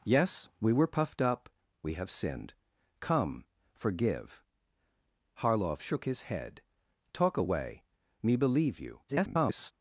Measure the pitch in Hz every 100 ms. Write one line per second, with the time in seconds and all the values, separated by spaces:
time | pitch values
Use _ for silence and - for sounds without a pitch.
0 | - 131 185 - - _ 110 120 160 -
1 | 151 - 127 123 - _ _ _ 78 80
2 | 92 - 90 64 50 - _ _ _ _
3 | - 160 85 64 - _ _ _ 110 87
4 | 113 67 53 - _ _ _ _ _ _
5 | _ _ _ - 117 113 90 73 - 147
6 | - 131 - 95 60 - _ _ _ _
7 | _ - 180 - 90 82 64 57 _ _
8 | _ _ 113 123 135 131 156 92 62 57
9 | - 151 190 165 131 - - _